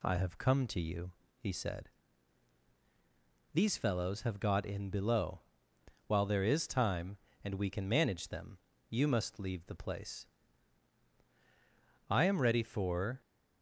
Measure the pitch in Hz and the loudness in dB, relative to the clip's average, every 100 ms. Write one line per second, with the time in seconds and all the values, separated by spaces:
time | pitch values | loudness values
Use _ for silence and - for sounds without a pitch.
0 | 92 90 92 - 131 139 127 92 80 85 | 0 0 0 0 2 2 0 -2 -2 -4
1 | 90 - _ _ 101 92 92 95 - _ | -8 -12 _ _ -6 -4 -4 -6 -10 _
2 | _ _ _ _ _ _ _ _ _ _ | _ _ _ _ _ _ _ _ _ _
3 | _ _ _ _ _ 151 208 - 107 90 | _ _ _ _ _ 0 2 2 0 2
4 | 90 104 120 101 107 98 101 101 101 98 | 0 -2 -4 0 2 2 0 -4 -2 -2
5 | 101 117 82 - _ _ _ _ - _ | 2 2 0 -6 _ _ _ _ -20 _
6 | _ 104 101 101 98 156 - - 110 87 | _ 2 4 2 2 2 0 0 2 0
7 | 90 98 _ _ 101 95 101 104 98 127 | -4 -10 _ _ -6 -2 -2 -2 0 2
8 | 147 87 - 85 87 95 _ _ _ 113 | 2 -2 -6 -10 -10 -18 _ _ _ 0
9 | 147 117 - - 95 90 - 98 - 90 | 2 2 0 -6 -6 -6 -8 -10 -6 -6
10 | - - - _ _ _ _ _ _ _ | -8 -14 -16 _ _ _ _ _ _ _
11 | _ _ _ _ _ _ _ _ _ _ | _ _ _ _ _ _ _ _ _ _
12 | _ 107 180 196 123 117 113 110 92 87 | _ 2 4 4 4 4 0 0 0 2
13 | 101 131 _ _ _ _ | 0 -4 _ _ _ _